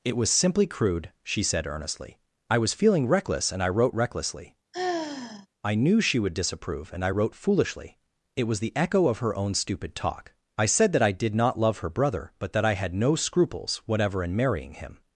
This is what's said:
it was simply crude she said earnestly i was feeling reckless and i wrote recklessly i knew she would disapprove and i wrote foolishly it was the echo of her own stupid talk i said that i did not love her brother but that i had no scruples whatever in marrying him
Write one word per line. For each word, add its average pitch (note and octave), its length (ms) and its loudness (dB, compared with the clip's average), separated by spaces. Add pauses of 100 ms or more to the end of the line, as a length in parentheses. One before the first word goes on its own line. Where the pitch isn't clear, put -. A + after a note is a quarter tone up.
it A#2+ 140 -4
was A#2 140 0
simply F#3 340 4
crude F2 460 -2 (120)
she - 200 -4
said D#2+ 240 -2
earnestly D2 500 -8 (320)
i A#2 80 4
was A2+ 160 2
feeling F#3 340 4
reckless A2+ 440 0
and F#2 100 -4
i F#2 80 2
wrote A2+ 240 2
recklessly E2+ 640 -4 (1040)
i G#2+ 120 0
knew D#3+ 260 4
she - 180 0
would G2+ 140 0
disapprove D#2+ 640 -6
and F2+ 100 -4
i F#2 60 2
wrote G#2 260 0
foolishly - 640 0 (380)
it B2+ 80 0
was A2 160 0
the A2 160 -4
echo F3 320 4
of A2+ 100 0
her A2+ 160 0
own G2+ 200 -2
stupid - 420 -4
talk - 360 -4 (240)
i G#2+ 100 2
said G3 260 4
that A2+ 100 4
i G#2 100 4
did G#2+ 220 -2
not A#2 240 2
love A2 200 2
her E2+ 120 -4
brother B2 480 -2
but G2 140 -8
that G#2+ 120 2
i G#2+ 100 4
had F#2 200 -4
no B2+ 220 2
scruples - 720 -2
whatever G#2 360 0
in F2 140 -2
marrying G#2 380 -2
him - 260 -14 (140)